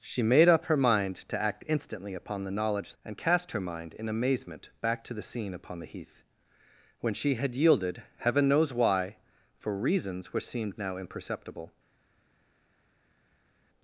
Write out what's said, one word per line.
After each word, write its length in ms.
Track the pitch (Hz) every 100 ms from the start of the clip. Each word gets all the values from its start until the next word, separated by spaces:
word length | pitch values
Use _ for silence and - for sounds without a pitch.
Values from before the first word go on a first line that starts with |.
She 200 | - -
made 260 | 113 131 170
up 160 | 165
her 120 | - 147
mind 380 | 131 107 98 92 -
to 100 | 104
act 240 | 107 - -
instantly 480 | 156 - 101 101
upon 280 | 92 - 101
the 80 | 98
knowledge 440 | 101 107 101 95 -
and 160 | 117 107
cast 340 | 165 170 -
her 80 | 110
mind 320 | 90 82 82
in 160 | - 110
amazement 640 | 110 127 127 - 80 - _
back 240 | 113 113
to 100 | -
the 80 | 107
scene 300 | - 120 101
upon 280 | 92 - 87
the 60 | 82
heath, 380 | 92 80 - _ _ _ _ _ _ _ _
when 100 | 117
she 220 | 104 143
had 200 | 117 135
yielded, 480 | 123 165 127 90 87 - _
heaven 280 | 120 127 139
knows 240 | 143 156
why, 460 | 120 113 95 92 - _ _ _ _
for 180 | 107 101
reasons 540 | 123 190 101 90 -
which 140 | 113 -
seemed 320 | 120 107 101
now 180 | 98 92
imperceptible. 760 | 92 98 - 113 - 85 82 _ _ _ _ _ _ _ _ _ _ _ _ _ _ _ _ _ _ _ _ _